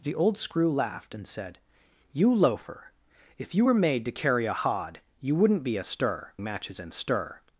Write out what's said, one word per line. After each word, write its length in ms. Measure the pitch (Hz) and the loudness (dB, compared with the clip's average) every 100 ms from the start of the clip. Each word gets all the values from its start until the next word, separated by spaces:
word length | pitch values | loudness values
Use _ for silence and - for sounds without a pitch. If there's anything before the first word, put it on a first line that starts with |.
The 120 | 143 | -4
old 220 | 151 185 202 | 0 0 0
screw 340 | - 170 165 | -4 0 2
laughed 420 | 139 113 90 - | 2 -2 -6 -12
and 140 | 107 95 | -10 -8
said; 320 | - 92 85 _ _ _ _ _ | -8 -8 -14 _ _ _ _ _
"You 220 | 135 220 | 2 2
loafer, 580 | 233 147 104 - - - _ _ _ - - | 4 4 2 -8 -16 -18 _ _ _ -20 -12
if 160 | 113 | -2
you 120 | 180 | 2
were 120 | 247 | 4
made 300 | 233 170 127 | 4 4 2
to 60 | 113 | -2
carry 340 | - 143 123 | -2 0 2
a 80 | 110 | 0
hod 480 | 95 135 101 82 82 _ _ | 0 -2 -2 -6 -12 _ _
you 140 | 131 | -2
wouldn't 280 | 156 214 202 | 4 4 4
be 140 | 127 107 | 0 -2
a 60 | |
stir 480 | - - 120 82 - - | -4 -2 -2 -2 -8 -10
matches 380 | 107 104 - 98 | -8 -8 -8 -10
in 120 | 85 | -10
stir." 480 | - - 113 - - _ | -8 -2 -2 -2 -14 _